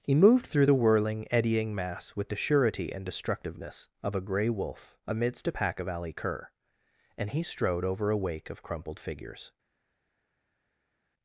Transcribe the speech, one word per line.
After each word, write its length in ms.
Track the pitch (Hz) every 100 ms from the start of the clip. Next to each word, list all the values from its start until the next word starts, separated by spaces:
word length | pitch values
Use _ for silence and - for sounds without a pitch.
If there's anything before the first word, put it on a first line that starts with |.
He 120 | -
moved 320 | 143 196 247 -
through 200 | 147
the 100 | 139
whirling, 520 | 135 117 110 107 110 110
eddying 460 | 120 113 110 110
mass 400 | 101 90 87 -
with 140 | - 101
the 60 |
surety 580 | 101 - 147 120 - 87
and 120 | -
destructiveness 840 | 95 - - 98 85 82 82 - - _
of 140 | 110
a 60 | 98
gray 280 | 95 98 110
wolf 480 | 107 80 - - _ -
amidst 400 | 110 120 - -
a 60 |
pack 280 | - 98 -
of 100 | 90
alley 240 | 87 87
cur, 380 | - 98 76 - _ _ _ _ _ _ -
and 140 | 101
he 120 | 147
strode 420 | 170 - 104 87
over 260 | 92 95 104
a 60 | 107
wake 340 | 95 80 -
of 120 | -
crumpled 380 | - 82 78 76
figures. 520 | - 73 57 53 - _ _ _ _ _ _ _ _ _ _ _ _ _ _ _ _ _